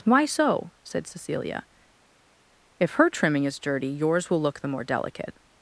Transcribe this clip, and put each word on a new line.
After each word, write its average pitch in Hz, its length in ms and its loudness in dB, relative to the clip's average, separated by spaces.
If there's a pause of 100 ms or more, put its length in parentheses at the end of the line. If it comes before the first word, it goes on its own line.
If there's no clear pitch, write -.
"Why 262 220 6
so?" 285 460 0 (100)
said - 260 -6
Cecilia. - 580 -8 (1120)
"If 175 160 0
her 339 160 6
trimming 147 320 2
is 139 160 -4
dirty, 135 300 -2
yours 156 380 0
will 165 140 2
look 147 200 -2
the 143 60 -6
more 135 160 -6
delicate." - 520 -6 (260)